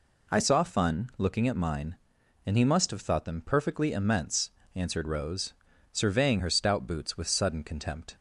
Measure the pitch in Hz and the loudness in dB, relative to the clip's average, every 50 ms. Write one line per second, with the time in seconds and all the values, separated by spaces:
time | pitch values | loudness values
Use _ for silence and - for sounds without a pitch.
0 | _ _ _ _ _ _ - 214 - - 139 151 175 - - 104 90 82 82 80 | _ _ _ _ _ _ 0 2 4 4 4 4 4 2 2 2 2 2 2 0
1 | 117 127 - - 95 90 - 107 113 131 123 92 87 80 76 71 76 80 87 _ | -4 -6 -4 -2 -2 0 2 2 0 0 2 0 0 0 -2 -2 -4 -8 -10 _
2 | _ _ _ _ _ _ _ _ _ 98 101 117 123 135 156 185 180 - 110 98 | _ _ _ _ _ _ _ _ _ 0 4 4 4 6 4 2 2 0 -4 -8
3 | - - 87 76 - - 82 82 - - - 147 - 175 - - 151 156 - 98 | -2 0 0 0 0 -4 -6 -6 -2 0 0 0 0 0 -2 0 -2 0 0 0
4 | 98 104 107 90 76 - - - - - _ _ - - _ 92 90 87 - 82 | 2 2 2 2 0 -2 -2 -4 -4 -4 _ _ -20 -10 _ -4 -4 -2 -2 -2
5 | 80 78 78 73 73 78 90 92 - - - _ _ _ _ _ _ _ - - | -2 -2 -2 -2 -2 -4 -4 -6 -6 -8 -10 _ _ _ _ _ _ _ -4 0
6 | - 104 92 120 139 143 117 92 87 85 - - - 104 101 - 65 - 85 76 | 0 2 2 2 2 2 2 0 0 0 -2 0 2 2 0 0 -2 -4 -6 -4
7 | 71 - - - 78 - - - 104 92 80 80 76 - 85 73 - 85 73 80 | -4 -8 -8 -8 -4 -4 0 0 0 0 0 -2 -6 -6 -8 -6 -6 -6 -8 -8
8 | 80 - - _ | -12 -16 -20 _